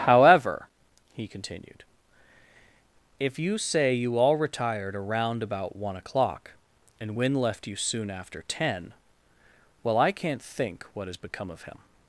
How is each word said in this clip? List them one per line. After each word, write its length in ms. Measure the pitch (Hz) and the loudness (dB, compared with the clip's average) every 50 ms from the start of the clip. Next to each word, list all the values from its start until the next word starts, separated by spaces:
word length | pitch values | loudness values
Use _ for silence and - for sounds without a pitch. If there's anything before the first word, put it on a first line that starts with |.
| - | 6
"However," 600 | - 123 123 135 160 185 165 117 101 80 - - _ _ _ _ _ _ _ _ _ | 8 8 10 10 10 10 8 6 -2 -6 -6 -10 _ _ _ _ _ _ _ _ _
he 160 | - - 113 | -12 -12 -12
continued, 560 | 101 - 101 95 - 90 90 - - - - - _ _ _ _ _ _ _ - _ - - - _ _ - - _ _ _ _ _ _ _ _ _ _ _ | -10 -10 -12 -12 -10 -12 -12 -14 -18 -20 -20 -20 _ _ _ _ _ _ _ -20 _ -20 -20 -20 _ _ -20 -20 _ _ _ _ _ _ _ _ _ _ _
"if 180 | 135 139 131 | -4 -4 -4
you 220 | - 160 185 214 220 | -4 -4 -4 -4 -4
say 340 | - - - 160 143 131 127 | -4 -2 0 2 2 2 2
you 240 | 120 120 123 117 | 2 0 0 2
all 180 | 117 123 139 156 | 4 4 4 4
retired 600 | 151 156 147 - - 123 117 110 104 98 98 98 | 2 0 -4 -2 -4 -4 -4 -4 -4 -6 -8 -8
around 480 | 101 98 101 110 113 113 113 117 117 113 | -8 -6 -4 -2 -2 -2 -2 -2 -4 -4
about 320 | 104 104 98 95 87 - | -4 -4 -6 -6 -8 -6
one 200 | 98 104 101 95 | -6 -8 -6 -8
o'clock, 600 | 92 - - - 135 127 101 73 - _ - - _ _ _ _ _ _ - _ _ | -8 -12 -4 0 0 0 0 0 -8 _ -20 -20 _ _ _ _ _ _ -20 _ _
and 180 | 113 107 104 | -10 -8 -4
Wynne 260 | 117 123 131 139 135 | -2 0 0 2 2
left 260 | 127 113 101 - - | 0 -2 -2 -4 -10
you 80 | 110 101 | -10 -8
soon 340 | - - - - 117 107 101 | -6 -4 -4 -4 -4 -6 -6
after 320 | 95 92 90 - - 82 | -8 -10 -12 -12 -14 -14
ten 520 | - - - - 165 143 104 90 85 107 - _ _ _ _ _ _ _ _ _ _ - - _ _ _ _ _ _ | -10 -10 -6 -4 -4 -4 -4 -6 -10 -14 -18 _ _ _ _ _ _ _ _ _ _ -20 -20 _ _ _ _ _ _
well, 140 | 117 110 | 0 4
I 160 | 113 139 180 202 | 4 4 2 2
can't 280 | - - 165 139 - | -2 -4 -4 -4 -6
think 440 | - - - - 135 101 87 - - - _ | -8 -12 -6 -4 -4 -4 -4 -12 -16 -12 _
what 140 | 104 98 | -10 -8
has 100 | 92 87 | -8 -10
become 340 | - - 90 - - 104 92 | -12 -12 -14 -10 -10 -10 -10
of 120 | 82 - - | -10 -12 -16
him..." 200 | - - - - _ _ _ _ | -18 -18 -18 -20 _ _ _ _